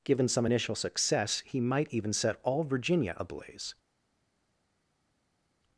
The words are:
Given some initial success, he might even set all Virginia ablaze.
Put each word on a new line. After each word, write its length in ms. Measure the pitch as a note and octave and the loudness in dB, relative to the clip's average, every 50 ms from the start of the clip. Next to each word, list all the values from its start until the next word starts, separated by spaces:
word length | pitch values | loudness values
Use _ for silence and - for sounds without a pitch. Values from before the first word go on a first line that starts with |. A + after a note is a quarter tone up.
| _ | _
Given 240 | - C3+ B2 C3 | 2 4 4 4
some 200 | A#2 - C3 A#2 | 2 4 2 4
initial 300 | A2+ A#2+ A#2 - - G#2+ | 4 2 2 2 -2 -4
success, 640 | - - F#2 - - - - D#3 C3 G#2 G2+ - - - | -4 -4 -4 -2 -2 0 2 2 0 0 0 -4 -6 -6
he 140 | - - C3 | -6 -2 -2
might 340 | A#2+ B2 C3 C#3 D#3 - | 0 0 0 0 -2 0
even 200 | B2 A2+ G2 G#2+ | -2 -2 -2 0
set 260 | G#2 - - A2+ G2+ - | -2 0 0 0 0 0
all 200 | - B2+ C3 D3+ | -2 0 0 0
Virginia 540 | E3 C#3 C3+ B2+ A#2 - F3+ F3 B2 F2 - - | 0 0 -2 -2 0 2 2 2 2 0 -4 -6
ablaze. 540 | F#2+ - - - - - - - - - - _ _ _ _ _ _ _ _ _ _ _ _ _ _ _ _ _ _ _ _ _ _ _ _ _ _ _ _ _ _ _ _ _ _ _ _ _ _ _ _ | -8 -8 -8 -12 -12 -14 -14 -12 -12 -12 -12 _ _ _ _ _ _ _ _ _ _ _ _ _ _ _ _ _ _ _ _ _ _ _ _ _ _ _ _ _ _ _ _ _ _ _ _ _ _ _ _